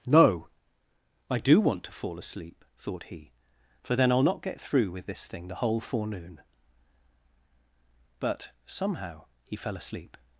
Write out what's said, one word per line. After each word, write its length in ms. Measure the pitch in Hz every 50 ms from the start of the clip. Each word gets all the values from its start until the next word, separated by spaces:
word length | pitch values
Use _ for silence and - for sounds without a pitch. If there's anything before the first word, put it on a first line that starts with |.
| _
"No! 440 | 120 135 160 160 120 90 82 - - _ _ _ _ _ _ _ _ _ _ _ _ _ _ _ _
I 100 | 131 117
do 220 | - 135 151 208
want 220 | 214 151 98 - -
to 80 | -
fall 260 | - - - 92 85
asleep," 480 | 85 - - - 98 85 82 - _ - _ _
thought 260 | _ - 104 92 87 -
he, 300 | - 98 78 76 - _ _ _ _ _ _ _ _ _ _
"for 140 | _ - 127
then 160 | 117 131 127
I'll 100 | 123 127
not 200 | 135 165 202 -
get 180 | - 95 - -
through 320 | - - - 135 110 92
with 160 | 87 92 -
this 200 | - 95 - -
thing 220 | - - 87 87 87
the 80 | -
whole 260 | - 127 113 110 113
forenoon." 640 | - - - 113 107 110 107 92 85 87 85 78 _ _ _ _ _ _ _ _ _ _ _ _ _ _ _ _ _ _ _ _ _ _ _ _ _ _ _ _ _ _ _ _ _ _ _ _
But 300 | 135 117 104 - - - _ _ _
somehow 600 | - - - 190 208 180 110 95 87 80 78 - _ _ _ _ _
he 80 | 107
fell 200 | - - 110 98
asleep. 420 | 90 - - - 85 82 - - _ _ _ _